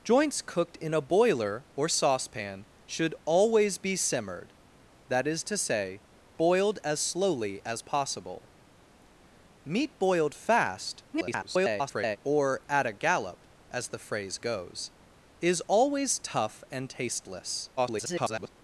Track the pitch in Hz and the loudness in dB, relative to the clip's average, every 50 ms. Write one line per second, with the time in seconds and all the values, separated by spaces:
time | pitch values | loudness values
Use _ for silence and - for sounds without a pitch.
0 | _ - 233 269 311 294 - - - - - 175 170 - - - 156 160 156 156 | _ 6 6 6 6 4 0 -4 -8 -2 -2 -2 -2 -2 -4 -10 -4 0 0 0
1 | 143 131 170 202 240 240 170 120 107 101 101 120 143 - - - 147 170 - - | 2 4 4 6 6 6 4 2 0 -2 -2 -6 -10 -10 -4 -2 0 0 0 2
2 | 170 143 135 131 - - - 117 104 101 98 95 104 - - - - - - - | 4 2 2 2 -2 -6 -8 -8 -8 -8 -10 -12 -16 -20 -20 -20 -14 -10 -2 -2
3 | 165 160 160 - - 151 165 180 208 233 226 214 208 208 180 - - 190 190 170 | -2 -2 -2 -4 -2 2 4 4 6 6 6 4 4 4 0 -2 -2 -2 0 0
4 | - - 156 127 107 98 90 87 - - - - - - - - - - - - | 0 0 0 -2 -4 -6 -10 -10 -12 -16 -20 -20 -20 -20 -20 -20 -20 -20 -20 -20
5 | - - 127 127 131 147 160 156 - - 214 196 - - 117 107 98 95 95 101 | -4 0 0 2 2 0 -2 -2 -4 -4 -4 -2 0 0 0 0 0 -4 -6 -12
6 | - _ - - - - - - 160 170 180 185 196 208 185 - - 151 151 143 | -18 _ -20 -20 -20 -20 -2 2 4 4 6 4 4 2 0 -2 -2 -2 -2 -2
7 | - - - 175 196 196 160 123 110 101 98 98 - 117 117 110 - - - 143 | -2 -4 -2 0 0 0 0 0 -2 -4 -6 -8 -8 -8 -8 -8 -6 -2 -2 -2
8 | 139 - - 110 92 92 92 - - - - - - - - - - - - - | 0 -2 -6 -8 -8 -10 -12 -12 -14 -20 -20 -20 -20 -20 -20 -20 -20 -20 -20 -20
9 | - - - - - - - - - - - - - 135 165 233 311 - - - | -20 -20 -20 -20 -20 -20 -20 -20 -20 -20 -20 -18 -10 -4 -2 -2 -2 -2 -2 0
10 | 196 185 185 170 156 147 - - - - 226 233 151 104 92 - - - - - | 2 2 4 4 2 0 0 -4 0 2 4 4 4 0 -2 -6 -10 -12 -12 -14
11 | - - - 311 - - 117 107 - - - 180 190 117 107 101 135 - - 117 | -16 -6 -6 -4 -4 -2 -4 -6 -6 0 0 2 2 2 0 0 -2 -4 -2 -2
12 | 101 110 104 - - 139 147 147 139 135 131 - - - 143 143 127 120 104 - | 0 0 -2 -2 -2 0 2 2 4 2 0 -2 -2 0 0 2 2 0 -4 -2
13 | - 156 180 156 110 90 85 - - - - - - - - 123 120 - - 107 | 0 0 0 0 -2 -6 -10 -14 -20 -20 -20 -20 -16 -8 -8 -8 -6 -6 -10 -12
14 | - - 123 107 101 95 90 - - 117 117 98 87 - - - - - - - | -8 -6 -6 -6 -4 -6 -10 -6 -4 -4 -4 -4 -6 -10 -12 -12 -12 -12 -14 -20
15 | - - - - - - - - 165 175 180 170 - - 185 214 262 294 285 277 | -20 -20 -20 -20 -20 -20 -10 -2 0 0 0 0 0 2 4 4 4 4 2 0
16 | 277 247 - - - - - 135 110 110 - - - - 139 131 131 131 - - | 0 -2 -2 -4 -4 -4 -2 -2 -2 -2 -4 -12 -16 -10 -8 -8 -8 -8 -6 -6
17 | 131 117 - - - 98 92 87 - - - - - - - 131 123 120 113 104 | -4 -4 -4 -6 -8 -10 -12 -10 -8 -8 -8 -8 -8 -6 -2 -2 -2 0 0 -4
18 | 107 143 175 165 135 107 110 110 104 - - - | -4 -4 -2 -2 -2 -2 -2 -6 -8 -12 -16 -20